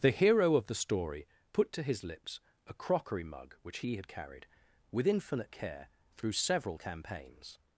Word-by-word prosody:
The 135 - +9
hero 190 0 +7
of - - +4
the 120 - -5
story 85 -10 -2 0.3
put 210 0 +3
to 165 - -3
his 135 -9 -2
lips 85 -3 -9 0.3
a - - -13
crockery 85 - -1
mug 65 -5 -14
which - - -8
he 120 -3 -3
had 95 - -11
carried, - - -12 0.5
with 120 +4 0
infinite 190 - +1
care, 70 -1 -9 0.3
through 110 - -3
several 175 - +1
campaigns. 80 - -11
110 Hz, 170 wpm, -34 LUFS, -, 0.5 s, The